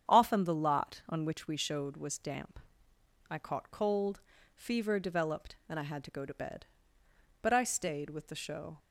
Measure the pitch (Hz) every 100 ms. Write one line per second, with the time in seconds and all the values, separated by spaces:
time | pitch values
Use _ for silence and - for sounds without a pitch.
0 | - 220 233 208 175 156 151 143 - -
1 | - 165 156 156 - 151 - 147 143 151
2 | 147 - - 139 - - - _ - _
3 | _ _ _ 160 - 143 - - 208 202
4 | 202 196 - - - - - 240 214 208
5 | 185 175 156 156 - - - 160 147 147
6 | - 143 139 - - - - _ _ _
7 | _ _ _ _ 226 247 240 - 180 147
8 | 147 151 - 156 - 151 165 160 _